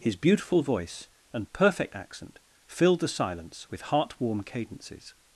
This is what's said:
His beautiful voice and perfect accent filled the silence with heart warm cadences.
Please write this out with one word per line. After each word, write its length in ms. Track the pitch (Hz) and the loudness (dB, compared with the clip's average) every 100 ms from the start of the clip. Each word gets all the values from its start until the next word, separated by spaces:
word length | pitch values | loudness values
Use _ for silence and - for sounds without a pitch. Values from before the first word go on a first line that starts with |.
His 140 | 120 | -2
beautiful 480 | 95 151 202 - 175 | 2 4 4 4 0
voice 440 | 143 107 85 - - _ _ | 2 -2 -2 -12 -18 _ _
and 220 | 120 101 | -8 -8
perfect 420 | - 196 175 - | 4 4 4 -6
accent 440 | 101 - - - - _ _ | -6 -14 -16 -16 -20 _ _
filled 360 | _ - 175 170 | _ 2 4 4
the 60 | 165 | 0
silence 600 | - 104 85 82 - - | -2 -4 -4 -12 -18 -14
with 120 | 95 | -12
heart 380 | - 147 143 - | -2 0 0 -4
warm 220 | 120 107 | -2 -2
cadences. 720 | 98 123 110 92 - - - _ _ | -6 -10 -10 -12 -16 -18 -20 _ _